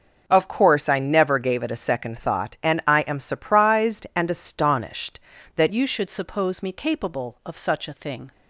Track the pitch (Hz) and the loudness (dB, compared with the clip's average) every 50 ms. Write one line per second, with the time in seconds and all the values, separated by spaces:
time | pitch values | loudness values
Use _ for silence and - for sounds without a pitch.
0 | _ _ _ _ _ _ 185 190 - - - - 214 175 151 147 - - 143 135 | _ _ _ _ _ _ 4 4 4 2 0 4 6 6 6 4 4 2 0 0
1 | 135 143 151 160 156 143 139 131 120 127 123 120 120 117 117 - - - 123 117 | 0 2 4 4 4 4 2 0 2 0 0 0 -2 -6 -6 -4 -2 -2 -2 -2
2 | - 117 113 - - 131 104 92 98 - - _ - 160 160 165 - - 147 151 | -2 -10 -10 -4 -2 -2 -2 -2 -4 -6 -8 _ -2 -2 -2 0 2 2 2 2
3 | - - 147 139 - - 147 - - - 214 208 208 214 220 220 220 226 220 - | 2 -2 -6 -6 -4 -6 -6 -8 -2 2 4 4 6 4 2 2 0 0 -2 -4
4 | - - _ 180 170 170 175 - - - - - 151 147 143 123 104 - - - | -8 -4 _ -2 -2 -2 -2 -2 -2 -4 -2 0 2 2 2 0 -2 -8 -10 -10
5 | - - _ - _ _ - - - - _ - 160 160 190 233 269 262 - - | -10 -10 _ -16 _ _ -20 -20 -20 -10 _ 0 0 0 2 -2 -2 -2 -2 -4
6 | 196 - - - 180 - - 214 190 185 185 - - 190 185 - - 311 311 - | -6 -6 -6 -10 -10 -6 -4 -4 -2 -2 -4 -4 -8 -10 -10 -6 -4 -4 -4 -4
7 | - 180 160 139 123 120 - _ _ 180 160 - - - 156 - - - 139 _ | -6 -8 -6 -8 -10 -10 -12 _ _ -14 -14 -8 -4 -4 -4 -2 -4 -12 -14 _
8 | - 151 131 123 131 135 _ _ _ | -10 -10 -10 -10 -12 -18 _ _ _